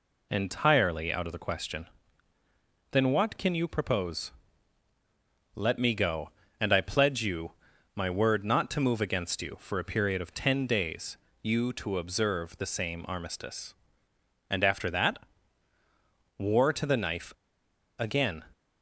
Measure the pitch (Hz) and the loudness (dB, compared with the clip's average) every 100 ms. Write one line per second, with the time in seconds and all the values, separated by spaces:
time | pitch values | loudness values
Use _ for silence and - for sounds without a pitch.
0 | _ _ _ 104 98 - 151 147 92 80 | _ _ _ -2 -2 2 4 6 4 0
1 | 82 85 85 82 - 82 - 80 82 _ | -4 -4 -4 -6 -6 -6 -6 -8 -10 _
2 | _ _ _ _ _ _ _ _ _ 135 | _ _ _ _ _ _ _ _ _ 2
3 | 131 147 214 - 185 175 165 - - 110 | 4 4 2 0 0 0 -2 -2 0 0
4 | 90 82 - - _ _ _ _ _ _ | 0 -6 -10 -16 _ _ _ _ _ _
5 | _ _ _ _ _ - 107 123 123 107 | _ _ _ _ _ -2 0 2 2 2
6 | 92 80 76 _ _ _ 107 98 - - | 0 0 -6 _ _ _ 4 4 4 4
7 | 143 127 110 85 82 _ _ _ _ - | 4 2 -2 -4 -6 _ _ _ _ -4
8 | 92 90 110 107 104 131 - 160 131 113 | -2 2 2 2 2 0 0 0 0 0
9 | 101 95 87 - 82 - - 95 87 110 | 0 -2 -2 -6 -8 -10 -6 -4 -2 0
10 | 101 95 87 - 135 135 127 110 82 80 | 0 0 -4 -4 -2 0 0 0 -2 -6
11 | - - _ _ 107 113 123 - 107 95 | -12 -14 _ _ 0 0 0 -4 -4 -4
12 | 87 92 107 90 82 - - - 87 85 | -4 0 0 0 -4 -8 -6 -4 -4 -6
13 | 85 92 85 - - - - _ _ _ | -6 -6 -6 -10 -10 -12 -14 _ _ _
14 | _ _ _ _ _ 95 98 98 90 87 | _ _ _ _ _ 2 2 2 -2 2
15 | 123 - - _ _ _ _ _ _ _ | 0 0 -18 _ _ _ _ _ _ _
16 | _ _ _ - 101 110 139 147 143 131 | _ _ _ -4 2 4 4 2 0 0
17 | 90 87 - - _ _ _ _ _ - | 0 -4 -8 -18 _ _ _ _ _ -6
18 | 113 143 127 80 - - _ _ | -2 0 0 -2 -12 -20 _ _